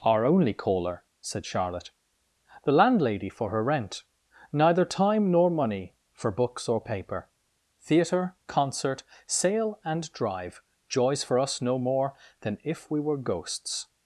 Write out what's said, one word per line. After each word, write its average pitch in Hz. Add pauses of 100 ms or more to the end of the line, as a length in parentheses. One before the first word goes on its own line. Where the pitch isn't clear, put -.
"Our 113
only 156
caller," 90 (160)
said -
Charlotte, 90 (720)
"the 147
landlady 139
for 104
her 110
rent. 127 (480)
Neither 165
time 202
nor 175
money 107 (180)
for -
books 120
or 110
paper. 98 (500)
Theatre, 180 (120)
concert, 135 (240)
sail, 214
and 160
drive, 92 (280)
joys 131
for 127
us 135
no 127
more 135 (280)
than 107
if -
we 151
were 147
ghosts." - (180)